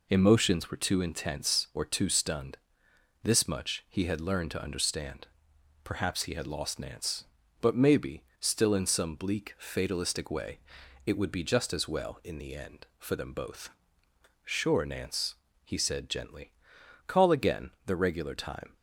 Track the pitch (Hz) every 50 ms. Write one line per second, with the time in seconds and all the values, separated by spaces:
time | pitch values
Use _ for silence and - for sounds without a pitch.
0 | _ _ 98 95 92 101 113 117 - - 92 82 - - - - - - 98 92
1 | 90 85 78 - - 90 73 69 - - - - - _ _ 80 69 - - -
2 | 101 85 - - - - 80 71 67 67 - _ _ _ _ _ _ _ _ _
3 | _ _ _ _ - 101 117 - - - 76 62 - - - - _ _ - 101
4 | 87 87 85 76 80 92 98 92 85 76 - - - 76 71 67 - - - 80
5 | 73 69 69 - - _ _ _ _ _ _ _ _ _ _ _ _ - - -
6 | 95 90 - - - - - 80 73 73 76 73 71 - - - 78 73 73 -
7 | - - - - - _ _ _ _ _ _ _ - 117 - 120 131 143 147 143
8 | 143 - 71 - _ _ _ _ - - - - 113 107 104 95 92 - - -
9 | 90 82 78 71 92 98 104 107 - - - _ - - - 101 92 92 95 87
10 | 90 - - - 76 - 76 67 52 53 - - _ - - - - - - -
11 | - - 98 98 98 85 - 92 80 - 123 120 - - - - - - 76 71
12 | 55 55 - - - 90 82 71 71 69 67 71 - - - - - _ _ _
13 | - - - 71 69 65 64 - 65 53 - - - - - _ _ _ _ _
14 | _ _ _ _ _ _ _ _ _ - - - - 160 156 101 76 71 67 64
15 | 60 - - - - - - _ _ _ _ _ _ - - 85 - - 73 71
16 | 76 - - 62 60 - - 73 71 - _ _ _ - - - - - - -
17 | _ - - 185 190 175 165 135 110 92 65 50 62 - - _ _ - 95 85
18 | 92 92 80 85 78 69 65 - - - 69 - - - _ _